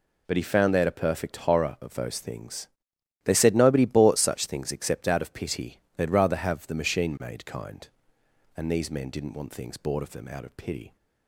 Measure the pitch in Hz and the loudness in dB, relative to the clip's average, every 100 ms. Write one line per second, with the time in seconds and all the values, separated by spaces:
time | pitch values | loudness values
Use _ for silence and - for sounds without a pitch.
0 | _ _ - 90 87 104 98 95 82 - | _ _ -4 -4 2 2 4 4 2 0
1 | 82 80 - - - 85 76 - 64 - | -2 -2 -8 -6 2 2 2 -6 -12 -8
2 | 60 - - 57 58 - - _ _ _ | -8 -8 -10 -12 -12 -14 -14 _ _ _
3 | _ _ - 95 117 107 131 135 123 113 | _ _ 0 6 6 8 6 6 4 8
4 | 110 - - - - 69 67 71 - - | 8 6 0 -2 -6 -6 -8 -8 -4 -2
5 | - 85 80 - 90 - 62 - _ - | 0 -2 -2 -8 -8 -6 -10 -14 _ -6
6 | 82 98 95 82 95 80 - 80 78 - | 2 4 4 2 -2 -4 -6 -4 -2 -2
7 | 85 71 60 57 - 64 50 50 - _ | -2 -4 -10 -12 -12 -12 -12 -16 -20 _
8 | _ _ _ _ _ - 80 85 76 73 | _ _ _ _ _ -8 -2 -2 -2 -6
9 | 65 73 71 71 73 - 62 - 76 71 | -8 -8 -8 -10 -12 -12 -12 -8 -4 -4
10 | 71 - 62 67 62 - - 69 53 _ | -6 -12 -12 -10 -12 -12 -10 -10 -12 _
11 | _ _ | _ _